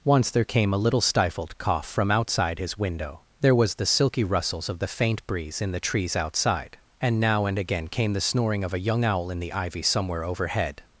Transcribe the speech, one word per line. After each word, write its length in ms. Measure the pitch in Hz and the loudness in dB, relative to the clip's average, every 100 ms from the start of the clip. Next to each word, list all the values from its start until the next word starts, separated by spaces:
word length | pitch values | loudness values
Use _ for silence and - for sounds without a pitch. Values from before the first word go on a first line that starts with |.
Once 280 | 143 139 123 | 6 4 4
there 120 | 120 | 2
came 300 | 110 120 101 | 2 4 4
a 40 | 98 | 4
little 240 | 113 120 | 2 2
stifled 540 | - - 90 - 82 - | 2 2 0 -2 -10 -4
cough 260 | - 82 - | 0 0 -2
from 220 | - 101 | -2 2
outside 480 | 107 113 - 85 82 | 2 0 -2 -2 -2
his 200 | 90 - | -6 -4
window; 440 | 98 82 76 - _ _ | -4 -4 -8 -10 _ _
there 120 | 139 | 4
was 220 | 123 113 | 6 4
the 100 | - | 2
silky 380 | 98 - 135 - | 0 2 2 2
rustles 440 | 95 92 - 82 - | 0 0 0 -6 -6
of 120 | 85 | -4
the 80 | 95 | -6
faint 380 | - 113 110 - | 0 0 0 -4
breeze 340 | 92 78 - | -6 -6 -4
in 100 | 101 | -2
the 80 | 90 | -2
trees 360 | - 110 90 | -2 -2 0
outside; 600 | 90 78 - 123 87 - - _ _ | -2 -2 0 0 0 -6 -18 _ _
and 200 | 127 113 | 0 2
now 260 | 113 107 | 2 2
and 140 | 101 98 | 2 -2
again 280 | 90 92 80 | -2 -4 -2
came 260 | - 110 | -2 0
the 80 | 98 | 0
snoring 420 | - 127 113 104 | 0 0 0 0
of 100 | 92 | -2
a 60 | 92 | -2
young 260 | 98 113 | 0 0
owl 240 | 117 95 90 | 2 0 -2
in 100 | 87 | -6
the 140 | 85 | -4
ivy 280 | 98 90 87 | -4 -4 -4
somewhere 420 | - 110 95 85 | -2 0 0 -2
overhead. 580 | 85 90 90 113 78 71 - _ | -4 -2 -2 -2 -4 -6 -20 _